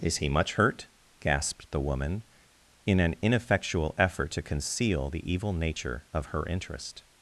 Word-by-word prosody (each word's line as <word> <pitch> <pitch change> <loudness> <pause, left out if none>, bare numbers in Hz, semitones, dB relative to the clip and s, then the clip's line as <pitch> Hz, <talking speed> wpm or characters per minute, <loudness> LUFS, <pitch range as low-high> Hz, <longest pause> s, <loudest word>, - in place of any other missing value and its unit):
"Is 85 -1 +2
he 75 - 0
much 75 +3 +2
hurt?" - - +3 0.3
gasped 70 +2 0
the - - 0
woman 70 +9 -2 0.6
in 100 -3 +5
an 85 -2 +4
ineffectual 100 -7 +2
effort 95 0 +3
to - - -4
conceal 75 - 0
the 90 - -5
evil 95 +2 -1
nature 80 -7 -3
of - - -2
her 75 - -3
interest. 90 +1 -6
85 Hz, 160 wpm, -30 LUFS, 75-95 Hz, 0.6 s, in